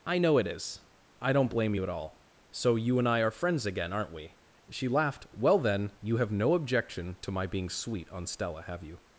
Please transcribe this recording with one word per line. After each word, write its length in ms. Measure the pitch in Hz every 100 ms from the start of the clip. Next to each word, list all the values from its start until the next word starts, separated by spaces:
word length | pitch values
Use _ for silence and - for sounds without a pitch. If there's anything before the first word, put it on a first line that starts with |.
"I 120 | - 180
know 220 | 170 143
it 80 | 95
is. 360 | 87 - - - _ _ -
I 100 | 127
don't 200 | 139 123
blame 240 | 117 110
you 100 | 101
at 60 | 92
all." 400 | 85 78 - _ _ _
"So 240 | - 123 117
you 240 | 117 127
and 80 | 120
I 120 | 117
are 120 | 110
friends 340 | - 175 165 104
again, 260 | 92 85
aren't 220 | 101 104
we?" 220 | 82 78 - _ _ -
She 180 | - 127
laughed 380 | 135 151 - - -
"Well, 240 | 131 190
then, 380 | 120 101 101 -
you 180 | 107 113
have 140 | 117
no 220 | 101 117
objection 640 | 175 135 123 - - 87 90
to 100 | -
my 140 | 95 92
being 220 | 98 90
sweet 420 | - - 107 80
on 160 | 92 87
Stella, 360 | - 92 80
have 220 | 82 87
you?" 180 | 78 87 _